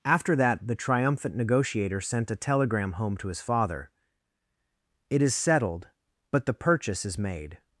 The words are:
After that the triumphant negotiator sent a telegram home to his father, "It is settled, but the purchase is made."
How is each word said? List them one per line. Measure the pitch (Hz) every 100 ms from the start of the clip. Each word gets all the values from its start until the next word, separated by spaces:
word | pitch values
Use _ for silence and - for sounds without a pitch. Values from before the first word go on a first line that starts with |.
After | 135 165 -
that | 147 127 113 110
the |
triumphant | 113 - 123 131 143 -
negotiator | 113 113 127 131 110 98 98
sent | - 120 110
a |
telegram | 110 - 139 131 107 98
home | 90 107 98
to | 95
his | 87
father, | - 117 104 76 69 _ _ _ _ _ _ _ _ _ _ _ _
"It | 139
is | 139
settled, | - - 160 107 85 - _ _ _ _
but | 139
the | 131
purchase | 117 170 170 - 92
is | 101 90
made." | 101 87 76 85 _ _